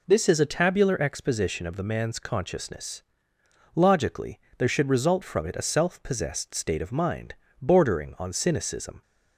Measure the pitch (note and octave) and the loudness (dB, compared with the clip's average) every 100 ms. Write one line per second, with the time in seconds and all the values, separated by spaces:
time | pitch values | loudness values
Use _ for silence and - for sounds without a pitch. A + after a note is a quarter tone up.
0 | - G#3+ - D#3 C#3+ - F3 F#3+ G3 F#3 | 4 4 4 4 2 2 2 4 2 2
1 | C#3+ - - A2+ F#2 - E2+ E2+ G2 A2 | -2 -2 -2 0 0 -2 -6 -6 -4 -2
2 | A2+ - - A2 F2 - - - - - | -2 -6 -4 -4 -4 -8 -10 -12 -12 -14
3 | _ _ _ _ _ _ _ - F#3 F#3 | _ _ _ _ _ _ _ 2 4 4
4 | A2 - - - _ _ B2+ - C3+ C3 | 2 -4 -10 -10 _ _ 0 2 2 2
5 | D3 F#3 - F#2 D#2+ - - D3 E3+ - | 2 0 -2 -4 -4 -6 -2 0 0 -4
6 | - A#2+ D2+ - - - - D#2 E2 C3 | -8 -4 -4 -6 -8 -6 -4 -4 -4 -2
7 | E3+ C#2+ A1+ - _ _ C3 F3+ C#3 E2 | -2 -4 -10 -20 _ _ 4 6 6 0
8 | C#2+ - F#2 - - C#3 - - - - | -4 -8 -8 -2 0 -2 -4 -8 -10 -16
9 | _ _ _ | _ _ _